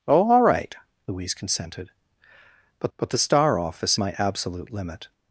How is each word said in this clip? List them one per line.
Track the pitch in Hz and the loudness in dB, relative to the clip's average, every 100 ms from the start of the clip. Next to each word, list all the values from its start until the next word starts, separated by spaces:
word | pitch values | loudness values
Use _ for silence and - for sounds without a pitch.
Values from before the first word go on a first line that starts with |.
| - | 4
"Oh, | 151 220 | 4 6
all | 240 | 6
right," | 233 90 - - _ _ | 6 2 -4 -16 _ _
Louise | - 92 90 | -10 -8 -6
consented. | - 98 - 82 - 90 _ _ _ _ - _ _ _ _ | -8 -6 -6 -6 -10 -14 _ _ _ _ -20 _ _ _ _
"But | - _ | -8 _
but | 120 | -4
the | 123 | -2
Star | - 147 151 95 | 2 4 4 0
office | 85 - - - | -2 -4 -2 -2
my | 98 - | -2 0
absolute | 101 95 - 87 85 | -2 -2 -8 -8 -10
limit." | 101 90 78 - _ _ | -8 -8 -10 -18 _ _